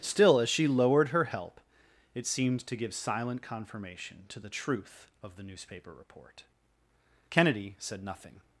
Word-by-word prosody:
Still, 205 -8 +6
as 115 0 0
she 155 +5 +3
lowered 135 +2 +4
her 165 +2 +2
help, - - -10 0.5
it 120 0 -8
seemed 125 -1 0
to 125 - -6
give 115 -2 -7
silent 125 +3 -4
confirmation 100 -5 -12
to 125 - -13
the 105 -1 -16
truth - - -6 0.2
of 100 -4 -16
the 100 - -17
newspaper 95 -2 -16
report. - - -23 0.9
Kennedy 105 -13 +3
said 100 -1 -9
nothing. 95 0 -13
115 Hz, 155 wpm, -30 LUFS, 100-130 Hz, 0.9 s, Still